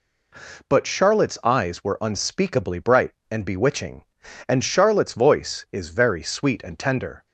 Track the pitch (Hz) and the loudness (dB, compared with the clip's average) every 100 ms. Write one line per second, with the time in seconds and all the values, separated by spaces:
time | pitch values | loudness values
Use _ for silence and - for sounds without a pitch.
0 | _ _ _ - - - _ 139 - - | _ _ _ -20 -20 -20 _ 0 2 2
1 | 190 220 151 - 117 127 87 90 101 - | 4 4 0 0 0 2 0 -4 -4 -2
2 | 110 101 - - 190 127 90 87 117 123 | -4 -4 -6 -2 -2 -2 -2 -4 4 4
3 | 90 _ _ 110 98 92 131 - 82 64 | 4 _ _ -6 -4 0 -2 -2 -12 -14
4 | _ _ - - - 127 - - 208 202 | _ _ -20 -18 -2 0 2 2 4 4
5 | - - 135 92 - - - 104 82 85 | 0 2 4 4 -2 -12 -10 -10 -6 0
6 | 120 85 76 - 143 110 92 82 139 131 | 2 0 -6 -4 -2 -2 -8 -6 -4 -4
7 | 92 - _ | -6 -12 _